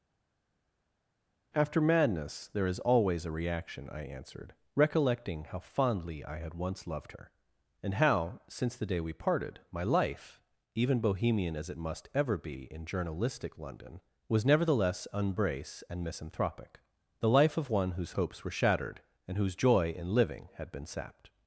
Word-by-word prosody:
"After 150 +1 +3
madness 150 - +3
there 100 -3 -1
is 90 - -1
always 95 -9 +3
a - - -4
reaction," 80 -3 -4
I 75 -1 -8
answered, 65 -1 -13 0.2
recollecting 120 - +3
how 90 - -7
fondly 90 - -1
I 75 +3 -8
had 85 0 -9
once 90 +3 -5
loved 75 -4 -7
her, - - -17 0.5
and 100 - -2
how, 100 - +3
since 125 -1 -3
the - - -4
day 90 -4 -1
we 80 0 -5
parted, - - -1
my - - -4
life, - - 0 0.3
even 120 +2 +3
Bohemian 100 -5 +1
as 75 - -6
it - - -8
must 80 -1 -7
ever 135 -6 +2
be 70 -5 -10
in 80 +1 -11
journalistic 90 +7 -4
London, - - -13 0.3
was 110 -1 +3
nevertheless 135 - +4
unbrace 100 -2 -1
and 85 0 -6
misanthropic, 80 -1 -5 0.4
the 110 - +3
life 145 +5 +7
of 150 -6 -2
one 95 -4 +2
whose 90 -2 -5
hopes - - -3
were - - -4
shattered - - +1 0.2
and 95 +2 -5
whose 95 -3 0
joy 100 -9 +5
in 85 +1 -8
living 115 +4 +2
had - - -9
been 70 +2 -9
sapped. - - -10
95 Hz, 160 wpm, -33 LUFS, 80-120 Hz, 0.5 s, life